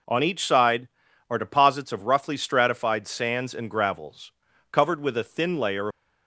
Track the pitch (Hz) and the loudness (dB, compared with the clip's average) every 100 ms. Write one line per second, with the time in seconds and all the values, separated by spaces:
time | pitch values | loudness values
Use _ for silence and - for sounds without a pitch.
0 | - 117 156 196 - 139 120 120 127 _ | -2 0 0 -2 2 4 4 2 -4 _
1 | _ _ _ 117 107 143 139 139 131 104 | _ _ _ -6 0 4 4 4 -8 -6
2 | 101 139 - 143 - 131 120 120 117 110 | 0 0 0 -8 0 2 2 0 -2 -2
3 | 101 - 120 123 127 71 113 107 101 87 | -6 -6 -4 -2 -6 -8 -6 -2 -2 -2
4 | 76 - - _ _ _ _ - 147 160 | -12 -18 -20 _ _ _ _ 2 2 0
5 | 143 117 107 - 170 170 107 98 104 - | -2 -4 -6 -4 -2 0 -2 -2 -6 -8
6 | _ _ | _ _